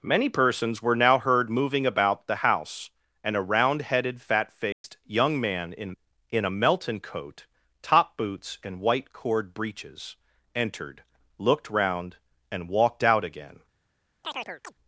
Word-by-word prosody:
Many 275 +4 +2
persons 115 - +1
were 120 +1 +2
now 125 +2 +7
heard 125 -2 +2
moving 135 +3 0
about 100 -5 +2
the - - -2
house, - - 0 0.3
and 105 0 -2
a 100 - +1
round 125 +9 +2
headed, 125 -2 -1
fat - - 0
faced - - -7
young 130 +7 +1
man, 90 -7 -3
in 95 -3 -10 0.4
in 115 - 0
a 95 - 0
Melton 115 - +1
coat, 70 -5 -12 0.4
top - - +4
boots, 100 -4 -6
and 95 -2 -11
white 120 +5 0
cord 110 -6 -3
breeches, 110 0 -9 0.4
entered, 120 -4 -5 0.3
looked - - +1
round, 90 -4 -1 0.4
and 85 -1 -7
walked 120 +5 +2
out 115 -2 +5
again. 75 -4 -12
110 Hz, 140 wpm, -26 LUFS, 100-125 Hz, 0.4 s, now